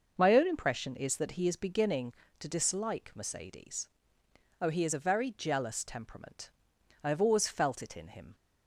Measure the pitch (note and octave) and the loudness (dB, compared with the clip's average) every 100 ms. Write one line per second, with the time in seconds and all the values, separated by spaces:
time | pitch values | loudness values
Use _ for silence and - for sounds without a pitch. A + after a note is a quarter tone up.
0 | _ - F#3 A#3+ F4+ E4 - B2+ C#3 B2 | _ 4 8 8 6 0 -2 -2 -6 -6
1 | C3+ - D3+ - F3 F3 F#3+ G3 G#3+ C#3+ | -4 -2 -4 0 -2 0 -2 0 2 0
2 | B2 - _ _ D3+ E3 - F#3+ A3 F#3 | -4 -12 _ _ -6 -2 0 0 -4 -6
3 | - - - E2+ F2 - - - - _ | -10 -10 -10 -10 -12 -16 -12 -10 -10 _
4 | _ _ _ _ _ _ E3+ E3+ E3 D3+ | _ _ _ _ _ _ -2 0 0 0
5 | F#3 G#3 C4 - D#3+ C#3 A#2 - - B2+ | 0 0 0 -4 -2 0 0 -6 -8 -10
6 | A2 - - - - _ _ _ _ _ | -12 -16 -18 -16 -20 _ _ _ _ _
7 | D3 D3+ A3 G#3+ - - D3 A#2+ A#2 - | -2 4 4 4 2 2 0 0 -12 -12
8 | E2 - C#2+ - _ _ | -14 -16 -18 -20 _ _